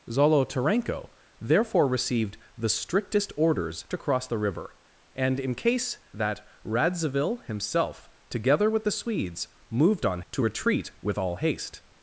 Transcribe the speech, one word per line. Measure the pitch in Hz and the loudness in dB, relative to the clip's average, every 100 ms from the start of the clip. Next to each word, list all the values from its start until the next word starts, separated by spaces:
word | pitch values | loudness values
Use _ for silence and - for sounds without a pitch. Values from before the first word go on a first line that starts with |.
| - | -2
Zolotarenko | 117 147 151 131 139 135 233 - 78 - _ _ _ | 2 4 4 2 0 2 2 0 -6 -8 _ _ _
therefore | 110 170 233 180 139 | 2 2 4 2 4
received | 127 - 120 104 - - - | 2 0 0 0 -6 -20 -4
the | 110 | -2
strictest | - - 190 208 208 202 - | -2 0 -2 0 -2 -2 0
orders | 160 139 82 85 - | 2 2 -2 -6 -8
to | 175 | -6
cross | - 127 - | 0 -2 0
the | 110 | 0
river, | 104 85 87 - _ _ _ | 0 -2 -12 -16 _ _ _
and | - 131 131 | -2 0 0
in | 131 120 | -2 0
case | 233 247 - - _ | 0 0 -4 -10 _
that | 107 107 104 - - | -4 -4 -4 -12 -16
Radzivill | 107 113 156 180 160 135 156 240 - | -4 0 0 0 -2 0 -2 -4 -6
himself, | 107 - 170 98 - - _ _ | -6 -2 -2 -2 -6 -20 _ _
together | 117 113 151 214 | 0 2 4 4
with | 220 | 2
the | 214 | -2
Swedes, | - - 202 92 85 - _ - | -4 -4 -2 -2 -6 -12 _ -6
moved | 117 170 214 107 | 2 4 4 0
on | 90 - | -2 -6
to | - | 0
retreat | 113 - 226 220 - - | 0 0 0 0 -2 -4
with | 104 101 | -2 -2
all | 92 87 | -2 0
haste. | 160 - - - - _ | -2 -2 -8 -16 -20 _